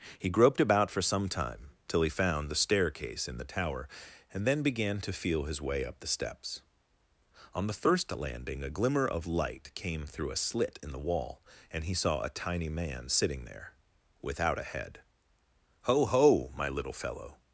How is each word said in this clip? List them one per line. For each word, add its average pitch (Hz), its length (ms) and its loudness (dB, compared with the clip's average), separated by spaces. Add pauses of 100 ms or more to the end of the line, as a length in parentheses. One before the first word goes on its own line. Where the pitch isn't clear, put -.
(180)
He 95 100 2
groped 117 300 8
about 104 300 6
for 98 120 0
some 98 280 0
time, 60 400 -4 (180)
till 85 140 2
he 80 80 4
found 76 400 0
the 73 60 -4
staircase 76 720 0
in 64 100 -8
the 65 80 -8
tower, 76 420 -4 (460)
and 98 120 -4
then 143 180 2
began 107 380 0
to 95 120 -6
feel 80 300 0
his 73 180 -4
way 69 240 -2
up 60 140 -10
the - 80 -10
steps. - 540 -6 (920)
On 104 140 -2
the 104 120 -6
first 175 320 4
landing 64 520 -4
a 69 60 -4
glimmer 127 400 2
of 85 180 -2
light 82 480 -2
came 80 320 -4
through 73 240 -4
a 64 60 -6
slit - 460 -2
in 73 100 -10
the 67 120 -6
wall, 78 380 -2 (300)
and 80 120 -4
he 92 100 -2
saw 78 280 0
a 69 80 -2
tiny 87 400 -4
man 69 400 -6
sitting 67 340 0
there, 50 300 -14 (480)
without 73 360 0
a - 120 -8
head. 55 320 -8 (840)
'Ho! 127 220 4
ho! 95 500 6
my 71 120 -2
little 67 260 -4
fellow 60 460 -8 (140)